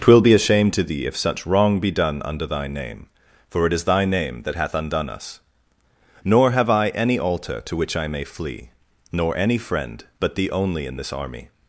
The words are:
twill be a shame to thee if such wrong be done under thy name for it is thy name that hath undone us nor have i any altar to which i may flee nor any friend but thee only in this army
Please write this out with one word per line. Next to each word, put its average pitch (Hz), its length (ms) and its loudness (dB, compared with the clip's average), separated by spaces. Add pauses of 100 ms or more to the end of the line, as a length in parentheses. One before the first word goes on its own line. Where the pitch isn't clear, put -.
twill 120 180 10
be 113 140 8
a 104 60 8
shame 104 320 4
to 98 100 -2
thee 78 240 -4
if 64 100 -6
such - 300 -4
wrong 101 340 2
be 95 120 0
done 78 340 -2
under 76 220 -6
thy 71 200 -6
name 60 380 -10 (420)
for 85 200 0
it 82 40 2
is 82 120 -2
thy 95 200 2
name 80 380 -2
that 76 140 -6
hath 80 180 -4
undone 78 360 -4
us - 300 -14 (840)
nor 120 280 4
have 123 200 2
i 107 180 2
any 120 300 0
altar 78 420 -4
to - 140 -8
which 82 200 -2
i 80 120 -4
may 73 160 -6
flee 69 460 -10 (420)
nor 82 260 0
any 110 220 0
friend 67 440 -6 (160)
but 87 140 -2
thee 95 160 -2
only 87 380 -4
in 65 100 -10
this 69 160 -10
army 64 380 -10 (180)